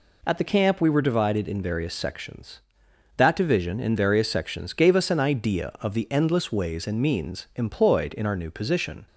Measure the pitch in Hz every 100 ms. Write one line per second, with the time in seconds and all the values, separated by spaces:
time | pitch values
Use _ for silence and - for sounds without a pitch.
0 | _ _ - 170 165 202 190 190 160 147
1 | 139 113 104 107 98 101 90 82 82 -
2 | - - - - - - _ _ _ _
3 | _ - 135 - 175 107 87 104 110 107
4 | 101 104 110 82 - 85 90 - 170 185
5 | - 165 139 135 107 90 78 - 107 107
6 | - 139 160 175 - 107 85 82 107 107
7 | 147 110 71 87 - - 113 - 220 101
8 | - - 107 98 82 - 107 175 - 82
9 | -